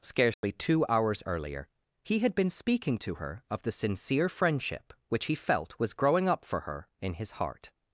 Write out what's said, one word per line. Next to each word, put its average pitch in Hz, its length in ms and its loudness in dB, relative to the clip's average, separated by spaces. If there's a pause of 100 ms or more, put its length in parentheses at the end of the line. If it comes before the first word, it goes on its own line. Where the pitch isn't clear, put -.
Scarcely 113 500 0
two 160 380 2
hours 110 360 2
earlier, 76 420 -4 (340)
he 214 180 2
had 226 140 2
been 185 160 2
speaking 202 500 0
to 87 160 -4
her 78 340 -8
of 107 140 -6
the 117 80 0
sincere 135 580 0
friendship - 640 -2 (160)
which - 160 0
he 151 100 0
felt - 420 -2
was 113 140 0
growing 170 360 2
up - 180 0
for 82 160 -2
her 73 260 -8 (140)
in 95 120 -2
his 104 180 -6
heart. - 400 -6 (220)